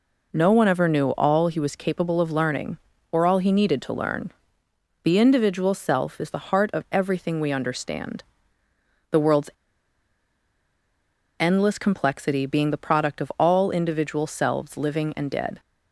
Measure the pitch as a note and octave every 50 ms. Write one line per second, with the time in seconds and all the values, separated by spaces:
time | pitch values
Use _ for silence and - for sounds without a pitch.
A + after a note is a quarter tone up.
0 | _ _ _ _ _ _ - D#3 D#3+ F#3 A3 A#3 A3+ G3 F3+ F3 F3 E3 D#3 D3
1 | C#3 C3 - - - D3 D3+ D#3 E3+ E3+ D#3+ D#3+ D3 C#3 - - - E3+ D3+ -
2 | F3 E3+ E3+ F3 F3 D#3+ D#3 D#3 D#3+ D#3 D3 - - - E3+ - _ _ _ _
3 | _ _ - E3 E3+ F3 F#3+ F#3+ F#3 G3 F#3+ G3+ G#3 G3 D3 B2 - - - -
4 | - - - - - - _ _ _ _ _ _ _ _ _ _ _ _ _ _
5 | _ E3 F3 G3+ A3+ C4 C4+ C4 A3 G#3 F3 F#3 F#3 F#3+ G3 - - - C#3+ C3
6 | C#3 D#3 - - - - - D#3 - - - F#3+ G#3 G#3+ - D#3+ - _ - F#3+
7 | F#3+ F#3+ F#3 F3+ - E3+ E3 D#3 D3+ D3 C#3 C3+ B2+ B2 B2 - - - D2+ D2+
8 | - - - - - _ _ _ _ _ _ _ _ _ _ _ _ _ _ _
9 | _ _ - D#3 D3+ D#3 D3+ D3 C#3+ - _ _ _ _ _ _ _ _ _ _
10 | _ _ _ _ _ _ _ _ _ _ _ _ _ _ _ _ _ _ _ _
11 | _ _ _ _ _ _ _ _ E3 E3+ F#3 G3 G3+ G#3 G3+ - - G#3 F#3+ -
12 | - C#3 C#3 - - D#3 C#3 C#3 C3+ C3+ D3+ D3+ D3 D3+ D3 - - - D#3 D3+
13 | D#3 D3+ - - D3 - - - D#3+ E3+ F3+ F#3 G3 F#3+ - F3 E3+ E3 D#3 D3+
14 | D3+ C#3+ - D3+ D3+ D3+ - - D3 B2 C3 C#3 C#3+ - - C#3+ C#3+ D3+ D3 D#3+
15 | D#3 D#3 - - D3 C#3 - - - - - - _ _ _ _ _ _